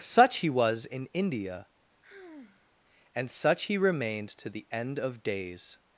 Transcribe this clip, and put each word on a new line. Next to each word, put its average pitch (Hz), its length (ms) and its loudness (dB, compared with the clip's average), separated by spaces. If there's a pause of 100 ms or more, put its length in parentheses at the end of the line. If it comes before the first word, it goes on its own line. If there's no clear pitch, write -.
Such - 340 8
he 170 120 0
was 117 360 2
in 131 280 -8
India, 110 540 -4 (1500)
and 123 160 -4
such - 360 2
he 208 120 -2
remained 117 520 0
to - 200 -12
the 104 220 -12
end 123 280 -4
of 123 240 -6
days. 92 560 -6 (180)